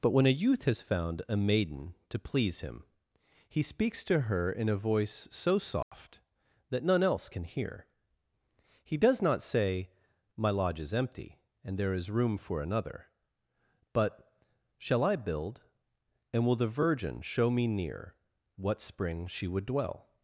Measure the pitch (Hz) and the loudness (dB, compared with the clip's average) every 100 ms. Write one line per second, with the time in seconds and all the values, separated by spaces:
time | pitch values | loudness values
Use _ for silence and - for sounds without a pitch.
0 | 123 131 135 135 226 269 - 110 - 92 | 4 6 6 4 2 2 2 -2 0 0
1 | 85 82 - 104 101 107 90 71 78 - | 0 -4 -2 0 4 4 2 -4 -10 -14
2 | _ 113 - 139 104 82 76 58 - _ | _ -8 -2 0 0 -2 -10 -10 -18 _
3 | _ _ _ _ _ 156 147 - 220 - | _ _ _ _ _ -4 -2 -2 -2 -2
4 | - 170 113 92 87 98 110 101 110 110 | 0 0 2 0 0 0 0 0 0 0
5 | 104 - - - 175 196 - 85 - - | 0 -6 -10 -4 0 0 0 -4 -6 -10
6 | - - _ _ _ _ _ 127 156 180 | -20 -20 _ _ _ _ _ -2 2 4
7 | 185 107 - 98 80 - 110 - - _ | 4 0 -4 -8 -6 -4 -6 -8 -18 _
8 | _ _ _ _ _ _ _ _ - 151 | _ _ _ _ _ _ _ _ -6 4
9 | 220 262 185 110 - 120 98 92 92 _ | 4 6 2 2 2 2 2 0 -4 _
10 | _ _ _ - 107 98 92 80 76 110 | _ _ _ 0 2 2 0 -2 -2 -2
11 | 131 - - - _ _ - 95 98 92 | -2 -6 -14 -18 _ _ -8 -2 0 -2
12 | 87 110 120 101 - 82 76 107 92 - | -2 0 0 -2 -4 -4 -2 -2 -4 -12
13 | - _ _ _ _ _ _ _ _ 117 | -18 _ _ _ _ _ _ _ _ 0
14 | 107 - _ _ _ _ _ _ - 120 | 0 -2 _ _ _ _ _ _ -2 0
15 | 160 190 98 78 85 123 _ _ _ _ | 2 0 -2 -4 -4 -10 _ _ _ _
16 | _ _ _ 117 120 120 117 123 160 139 | _ _ _ 0 2 2 0 2 0 0
17 | 87 60 73 - 120 123 117 104 82 50 | -2 -6 -4 0 2 4 2 0 -2 -6
18 | - _ _ _ _ - 95 107 - - | -14 _ _ _ _ -6 -4 -2 -6 -4
19 | 90 82 87 - 92 95 101 135 110 - | -4 -2 -6 -6 -2 -2 -2 -4 -4 -8
20 | _ _ | _ _